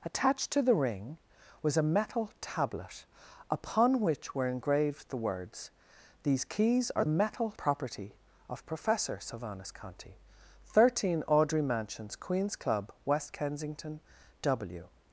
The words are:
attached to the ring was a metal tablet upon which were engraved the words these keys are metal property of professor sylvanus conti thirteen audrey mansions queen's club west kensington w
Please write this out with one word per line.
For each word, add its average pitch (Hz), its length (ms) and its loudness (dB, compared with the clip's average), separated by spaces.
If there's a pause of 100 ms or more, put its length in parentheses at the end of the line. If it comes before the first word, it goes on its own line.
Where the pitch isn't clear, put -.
attached - 480 0
to 285 120 4
the 240 100 6
ring 127 460 0 (420)
was 151 160 2
a 156 60 4
metal 202 560 0
tablet - 680 -4 (460)
upon 247 480 2
which 175 340 0
were 131 140 0
engraved 143 640 0
the 139 80 -4
words 98 540 -4 (520)
these 135 220 2
keys 240 460 0
are - 160 0
metal 208 520 0
property 127 560 -2 (340)
of 123 160 -8
professor 160 540 -2
sylvanus 104 540 -10
conti - 480 -16 (440)
thirteen 214 640 4
audrey 151 340 4
mansions 113 540 -4
queen's 190 400 -4
club 104 380 -2 (120)
west 147 280 -2
kensington 151 680 -6 (420)
w 95 460 -2 (260)